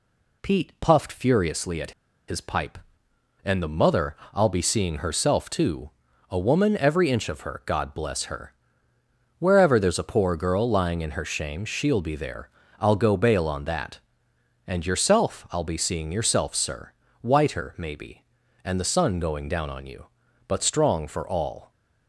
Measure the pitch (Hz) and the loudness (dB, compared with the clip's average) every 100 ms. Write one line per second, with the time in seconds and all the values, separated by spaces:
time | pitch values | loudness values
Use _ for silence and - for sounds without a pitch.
0 | _ _ _ _ - 196 - _ - 156 | _ _ _ _ 0 0 0 _ 4 4
1 | - - 127 120 85 - 90 82 69 - | 4 -2 2 4 2 -2 -4 -6 -6 -12
2 | _ _ - 87 - 87 71 - - _ | _ _ -10 -10 -4 -4 -4 -12 -20 _
3 | _ _ _ _ 98 95 82 78 147 120 | _ _ _ _ -2 -2 -2 2 2 2
4 | 71 - - - 107 92 - 113 90 76 | -2 -8 -10 0 2 2 0 0 -2 -2
5 | 82 - 143 117 - - 143 67 76 _ | -4 0 0 0 -2 -2 -2 -2 -10 _
6 | _ _ _ 92 95 165 208 208 143 170 | _ _ _ -2 2 4 2 2 2 2
7 | 165 120 - 78 - 62 - 80 71 - | 2 0 -2 -8 -10 -10 -4 -2 -2 -6
8 | 76 65 - 65 - _ _ _ _ _ | -6 -6 -8 -10 -12 _ _ _ _ _
9 | _ _ _ _ 175 196 175 120 95 85 | _ _ _ _ 4 6 6 6 4 0
10 | 85 117 92 82 90 92 123 101 87 85 | 0 2 2 0 0 2 2 2 2 -2
11 | 78 80 76 - 73 76 107 - 147 117 | -4 -6 -6 -6 -6 -6 -6 -2 0 0
12 | 80 73 67 58 - _ _ _ 107 104 | -2 -6 -8 -10 -16 _ _ _ 2 4
13 | 110 98 117 101 78 71 71 80 - - | 4 4 4 4 0 -4 -4 -4 -6 -14
14 | _ _ _ _ _ _ - 90 82 92 | _ _ _ _ _ _ -6 -4 -2 0
15 | - 220 180 - - 90 82 82 - 85 | 4 4 4 -4 -8 -6 -4 -4 -4 -4
16 | 78 90 - - 76 - - 64 - _ | -4 -2 0 0 0 -4 -6 -8 -14 _
17 | _ _ 117 143 147 - 69 - 80 73 | _ _ 2 2 2 -2 -10 -10 -10 -10
18 | 57 - _ _ _ _ 95 92 90 180 | -14 -18 _ _ _ _ -4 -2 0 2
19 | 160 87 80 73 71 85 73 67 67 50 | 2 0 -2 -4 -4 -4 -4 -8 -12 -16
20 | - _ _ _ - 95 - 147 147 87 | -20 _ _ _ -6 -2 0 2 2 2
21 | 73 87 - 90 71 - - _ _ _ | -2 -6 -4 -4 -4 -8 -20 _ _ _